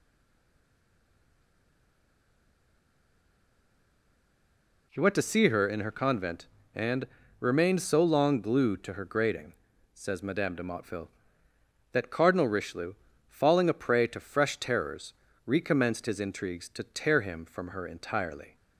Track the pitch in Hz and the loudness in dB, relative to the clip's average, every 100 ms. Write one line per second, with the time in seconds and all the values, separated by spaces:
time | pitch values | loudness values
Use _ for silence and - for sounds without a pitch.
0 | _ _ _ _ _ _ _ _ _ _ | _ _ _ _ _ _ _ _ _ _
1 | _ _ _ _ _ _ _ _ _ _ | _ _ _ _ _ _ _ _ _ _
2 | _ _ _ _ _ _ _ _ _ _ | _ _ _ _ _ _ _ _ _ _
3 | _ _ _ _ _ _ _ _ _ _ | _ _ _ _ _ _ _ _ _ _
4 | _ _ _ _ _ _ _ _ _ - | _ _ _ _ _ _ _ _ _ 2
5 | 185 202 - 220 202 110 101 107 104 - | 2 4 2 4 4 4 2 0 -6 -2
6 | 131 120 90 85 - - _ - 113 131 | 0 0 -2 -6 -14 -20 _ -6 -2 -2
7 | 123 - - - 123 139 175 185 - 151 | -6 -16 -20 -4 0 4 4 2 2 4
8 | 170 151 143 135 101 131 123 95 - 92 | 6 4 4 2 2 2 2 0 -6 -10
9 | 92 110 110 82 76 - _ _ _ - | -4 0 0 -2 -10 -20 _ _ _ -12
10 | - 92 98 95 98 87 90 87 - 90 | -6 -6 -4 -4 -4 -4 -8 -10 -10 -12
11 | 80 _ _ _ _ _ _ _ _ 127 | -12 _ _ _ _ _ _ _ _ -4
12 | - - 170 185 131 104 - 90 87 98 | -4 2 4 4 2 0 -4 -8 -10 -10
13 | _ _ _ - 143 175 175 - - 120 | _ _ _ 0 4 4 2 -2 0 2
14 | 117 104 - - 139 - - 117 73 76 | 0 -4 -4 0 0 -2 -4 -2 -4 -10
15 | - _ _ _ - 151 175 147 120 110 | -16 _ _ _ -2 -2 2 2 2 0
16 | - 101 101 - 95 87 - - - - | -4 -4 -6 -6 -8 -8 -12 -14 -12 -4
17 | 156 151 101 82 82 - 90 95 85 85 | 0 2 0 -8 -10 -10 -10 -10 -10 -12
18 | - 110 87 71 - _ _ | -6 -4 -4 -8 -16 _ _